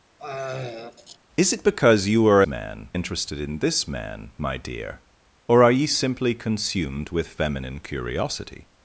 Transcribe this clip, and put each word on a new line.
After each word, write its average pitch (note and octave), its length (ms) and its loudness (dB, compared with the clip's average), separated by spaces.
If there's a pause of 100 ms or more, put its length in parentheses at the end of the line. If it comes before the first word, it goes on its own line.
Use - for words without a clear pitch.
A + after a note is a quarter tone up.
(1400)
"Is A3 160 4
it G#3+ 100 -8
because A2+ 440 4
you A2 200 6
are G2+ 180 10
man A1 460 -10
interested E2+ 480 -6
in D2+ 200 -6
this - 280 -2
man, G#1+ 480 -10
my C2+ 220 -6
dear, A#1 420 -12 (480)
or A#2+ 160 8
are A#2+ 80 6
ye C3+ 140 0
simply B2+ 480 -2
consumed E2+ 720 -4
with E2 180 -2
feminine C#2 540 -6
curiosity?" C2+ 880 -8 (180)